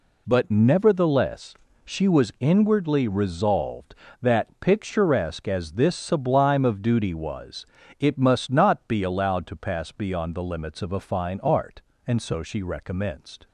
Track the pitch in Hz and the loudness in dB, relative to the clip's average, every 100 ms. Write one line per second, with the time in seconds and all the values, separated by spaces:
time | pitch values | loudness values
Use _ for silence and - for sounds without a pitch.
0 | _ _ - 123 - 104 117 180 214 185 | _ _ 0 0 2 4 4 6 4 4
1 | 170 139 85 - - - _ _ - - | 2 2 0 -4 -18 -20 _ _ -14 -2
2 | 196 160 117 - 135 190 214 214 160 147 | 4 4 2 0 2 4 4 2 2 0
3 | 120 98 101 85 104 95 65 62 - - | 0 0 -2 0 0 0 -2 -8 -18 -20
4 | - - 120 113 - _ - 214 - - | -20 -4 0 0 -2 _ 0 0 0 0
5 | 190 123 80 - 107 95 80 90 160 - | 2 2 0 -6 -4 -4 -4 0 0 0
6 | - 165 127 135 139 143 127 98 110 117 | -4 -4 2 2 4 2 0 0 0 0
7 | 104 80 78 65 62 - - _ - - | 0 -4 -8 -10 -14 -20 -20 _ -20 -2
8 | 143 147 127 123 - 131 196 170 _ 110 | -2 2 2 2 0 2 2 2 _ -2
9 | 92 92 95 92 85 90 - 85 80 - | -2 -2 -2 -2 -6 -10 -6 -6 -8 -8
10 | 101 90 82 87 90 82 78 - 90 95 | -6 -4 -6 -6 -6 -6 -8 -10 -8 -8
11 | - 95 87 95 143 151 - - _ _ | -4 -4 -4 -4 -2 -2 -4 -20 _ _
12 | - 117 - 85 82 110 90 76 - 90 | -4 -4 -2 -8 -6 -8 -6 -8 -6 -6
13 | 101 73 - - - | -6 -8 -18 -20 -20